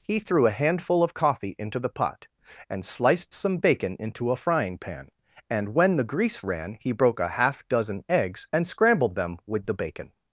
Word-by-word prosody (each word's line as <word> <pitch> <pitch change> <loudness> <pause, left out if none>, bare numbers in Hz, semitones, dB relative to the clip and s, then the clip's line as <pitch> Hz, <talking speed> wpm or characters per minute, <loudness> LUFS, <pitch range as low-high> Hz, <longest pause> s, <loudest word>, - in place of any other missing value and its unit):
He 210 - -1
threw 195 -4 +3
a - - +2
handful 170 +3 +1
of 170 - +1
coffee 135 - 0
into 105 0 -5
the - - -3
pot, - - -4 0.4
and 95 -1 -6
sliced 165 - +2
some 195 -2 0
bacon 95 - +2
into 115 +3 -4
a 125 - 0
frying 155 - 0
pan, - - -12 0.4
and 105 -2 -3
when 180 0 +5
the 130 - +1
grease 215 - -1
ran, 95 +3 -5
he 125 +1 -2
broke 120 0 +3
a 85 - 0
half 125 +10 0
dozen 105 -4 -1
eggs 95 +3 0
and 165 +2 +2
scrambled 220 - +3
them 85 0 -4
with 105 -1 -4
the - - -2
bacon. - - -8
120 Hz, 200 wpm, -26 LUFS, -, 0.4 s, when